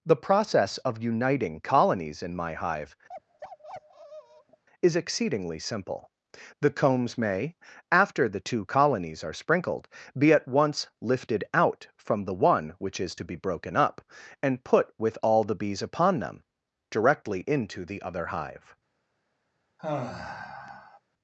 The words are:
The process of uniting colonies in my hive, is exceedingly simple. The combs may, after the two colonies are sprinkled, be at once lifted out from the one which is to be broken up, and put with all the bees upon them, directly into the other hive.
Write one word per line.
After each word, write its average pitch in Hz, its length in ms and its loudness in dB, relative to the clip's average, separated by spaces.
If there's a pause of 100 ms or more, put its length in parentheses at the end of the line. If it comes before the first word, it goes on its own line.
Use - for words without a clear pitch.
The 160 200 4
process 190 560 2
of 117 240 -4
uniting 117 560 0
colonies 127 640 0
in 87 120 -6
my 85 180 -6
hive, 80 420 -6 (1900)
is 175 160 4
exceedingly 110 640 -4
simple. - 520 -8 (520)
The 143 80 6
combs 127 480 2
may, 110 360 -2 (380)
after 170 380 4
the 98 100 -6
two 107 240 -4
colonies 107 580 2
are 80 120 -8
sprinkled, 156 520 -2 (300)
be 151 160 6
at 143 160 4
once 147 380 2 (160)
lifted 113 500 0
out 156 360 2 (100)
from 104 260 -2
the 92 100 -6
one 92 440 2
which 98 220 -6
is 90 160 -6
to - 120 -10
be 87 120 -10
broken 87 400 -4
up, - 240 0 (420)
and 131 220 -2
put - 320 2
with 110 240 0
all 110 220 4
the 104 120 -2
bees 101 280 -6
upon 165 380 0
them, 57 220 -10 (460)
directly 110 520 2
into 107 440 -2
the 98 160 -10
other 87 240 -6
hive. 80 500 -8 (2500)